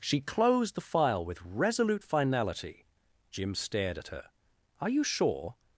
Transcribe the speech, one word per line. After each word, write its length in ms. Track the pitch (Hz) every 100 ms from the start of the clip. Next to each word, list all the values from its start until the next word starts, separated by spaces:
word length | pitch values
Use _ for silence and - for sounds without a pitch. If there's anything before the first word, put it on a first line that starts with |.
She 180 | - 147
closed 560 | - - 240 254 226
the 60 | -
file 420 | - 170 143 98
with 180 | 85 85
resolute 600 | 87 98 196 240 220 208
finality. 840 | - 151 135 131 101 82 85 - _ _ _ _ _
Jim 240 | - 98
stared 440 | 95 - 107 95 80
at 100 | -
her. 220 | 69 - _ _ _ _ _
"Are 100 | 190
you 140 | 277
sure? 540 | 285 - 156 69 82 - _